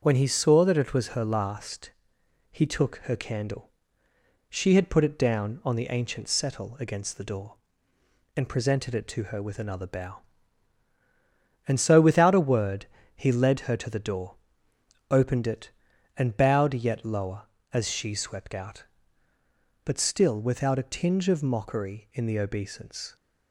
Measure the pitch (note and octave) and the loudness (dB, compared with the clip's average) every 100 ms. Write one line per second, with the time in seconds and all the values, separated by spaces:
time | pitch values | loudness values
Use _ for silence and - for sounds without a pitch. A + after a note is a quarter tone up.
0 | D3+ C3 C3+ - - D3+ F#3 D#3 C3 C3+ | 2 2 2 2 6 6 6 2 2 -2
1 | A#2 B2 A2 A2 G2 G2+ - - - _ | -2 -4 -2 -2 -2 -6 -14 -16 -18 _
2 | _ _ _ _ _ - D3+ - C#3 - | _ _ _ _ _ -2 -2 0 -2 -2
3 | - A#2 - A2 G#2+ G#2 _ _ _ _ | -8 -6 -6 -8 -6 -10 _ _ _ _
4 | _ _ _ _ _ - F#3+ F#3 F3+ E3 | _ _ _ _ _ -2 4 4 6 2
5 | D3 C#3+ B2 A2 G#2 B2+ C3+ A#2 B2 B2 | 2 0 0 0 -2 -4 -4 -2 -2 -4
6 | A#2 - G#2+ - C#3 - G2 A#2+ B2 G2+ | -4 -8 -4 -4 -4 -8 -12 -10 -8 -8
7 | G2 - G2 G2 G2+ - _ _ _ _ | -8 -10 -8 -8 -10 -20 _ _ _ _
8 | _ _ _ - C3 C3+ B2 C#3 - A#2 | _ _ _ -6 -4 -2 0 0 -2 -6
9 | - - G2+ G#2 G#2 G2+ G#2 F#2 F#2 F#2 | -6 -8 -6 -8 -8 -8 -8 -8 -8 -10
10 | F2+ F#2 _ _ _ _ _ _ _ _ | -10 -14 _ _ _ _ _ _ _ _
11 | _ _ _ _ _ _ - C3+ - D#3+ | _ _ _ _ _ _ -2 -2 8 8
12 | D#3+ D#3+ E3+ F#3+ C#3 A#2+ G2+ G2 - _ | 8 8 6 6 4 2 2 -4 -10 _
13 | _ - C3+ A#2+ C3 C3+ - A#2 - G#2+ | _ -2 0 4 2 2 -2 -4 -4 -6
14 | G#2+ F#2+ F2+ - _ _ _ _ _ _ | -4 -6 -8 -16 _ _ _ _ _ _
15 | _ C3+ C3 B2+ A#2 A2 - _ _ _ | _ 2 4 0 -2 -6 -12 _ _ _
16 | _ - B2+ G#2 C3+ C#3 D3 C3+ A#2 A2+ | _ -2 -2 4 4 6 2 0 -2 -4
17 | A2+ G#2 F#2+ G2 - _ _ B2 A2 - | -4 -4 -4 -10 -16 _ _ -4 -2 -6
18 | G#2+ G#2 - G2 - F#2+ G2 - - _ | -6 -6 -8 -10 -10 -12 -12 -18 -20 _
19 | _ _ _ _ _ _ _ _ - B2+ | _ _ _ _ _ _ _ _ -8 -4
20 | - - F#3 G#2+ A#2 B2 C3+ C3+ B2+ - | -4 2 2 2 -4 -2 0 -2 -4 -4
21 | F3 F#3+ F#3 E3 C#3+ A#2 - A2+ G2 G#2+ | 0 0 0 0 0 -2 -4 -8 -6 -10
22 | _ - A#2 G#2+ G2+ G#2 G2+ - - - | _ -6 -4 -2 -2 -4 -8 -12 -16 -14
23 | - _ _ _ _ | -16 _ _ _ _